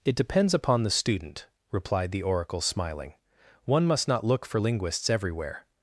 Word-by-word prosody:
"It 135 - +1
depends 190 +9 +3
upon 125 -9 +3
the 105 - 0
student," 95 -7 -1 0.2
replied 95 -2 -2
the 100 -1 -4
oracle 90 -2 -2
smiling. 80 -5 -3 0.5
"One 150 +6 +4
must 155 -4 +2
not 125 -4 +1
look 125 +3 +1
for 110 - -2
linguists 110 -5 0
everywhere. 95 -7 -3
105 Hz, 165 wpm, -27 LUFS, 90-125 Hz, 0.5 s, One